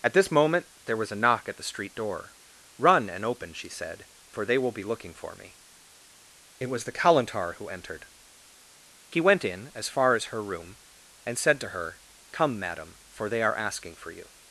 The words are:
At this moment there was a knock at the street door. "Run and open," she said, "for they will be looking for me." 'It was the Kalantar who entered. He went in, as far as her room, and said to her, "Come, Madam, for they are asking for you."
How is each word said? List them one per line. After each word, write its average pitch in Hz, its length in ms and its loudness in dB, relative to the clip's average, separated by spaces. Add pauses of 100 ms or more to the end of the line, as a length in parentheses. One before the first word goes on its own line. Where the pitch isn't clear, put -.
At 120 100 2
this 190 180 4
moment 156 340 4 (200)
there 113 120 -2
was 110 140 -4
a 104 60 -6
knock 117 300 4
at 101 100 -10
the - 120 -10
street - 260 -8
door. 104 400 -6 (420)
"Run 147 320 6
and 92 140 -6
open," 107 300 -6
she - 160 -12
said, 85 380 -10 (240)
"for 107 140 -6
they 120 120 2
will 127 140 0
be 107 120 -10
looking 101 300 -8
for - 220 -12
me." 98 240 -20 (1000)
'It 127 100 -6
was 123 160 -6
the 123 60 -6
Kalantar 113 680 2
who 104 120 -10
entered. 87 380 -12 (1040)
He 170 100 2
went 185 240 4
in, 101 300 -6
as 110 140 -8
far 127 260 4
as 110 100 -2
her 113 180 -6
room, 90 340 -8 (480)
and 120 120 -4
said 147 240 2
to 107 80 -8
her, 87 320 -8 (300)
"Come, 139 280 0
Madam, 82 380 -8 (120)
for 107 200 -6
they 113 140 0
are 107 120 2
asking 95 420 -6
for - 140 -14
you." 87 200 -16 (180)